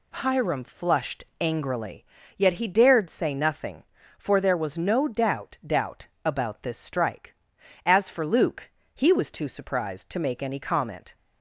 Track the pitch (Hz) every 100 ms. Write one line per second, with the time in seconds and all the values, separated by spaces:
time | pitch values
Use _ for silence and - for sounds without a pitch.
0 | _ - 262 262 208 135 123 - 175 147
1 | - - - _ 165 160 143 123 107 73
2 | _ - - - 190 175 226 185 254 247
3 | 180 - 156 139 151 147 104 82 _ _
4 | - _ - 196 190 180 156 165 175 233
5 | 294 220 226 120 104 - 143 147 101 -
6 | - _ 156 139 117 - 127 - - 180
7 | 151 104 - _ _ _ - - - 190
8 | 180 - 156 233 170 - - _ _ -
9 | 320 294 - - 147 - - 131 104 95
10 | - 175 147 - 135 139 - 165 120 90
11 | - - _ _